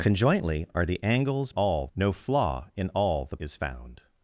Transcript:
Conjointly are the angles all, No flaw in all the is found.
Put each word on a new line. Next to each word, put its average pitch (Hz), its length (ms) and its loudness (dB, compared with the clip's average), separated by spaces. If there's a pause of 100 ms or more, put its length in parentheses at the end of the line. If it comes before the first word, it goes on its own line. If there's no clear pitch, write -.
Conjointly 98 720 2
are 87 140 2
the 90 160 -2
angles 135 480 0
all, 85 440 0
No 98 180 2
flaw 98 540 -2 (100)
in 95 120 -2
all 85 360 0
the 76 160 -10
is 73 160 -8
found. 62 480 -10 (220)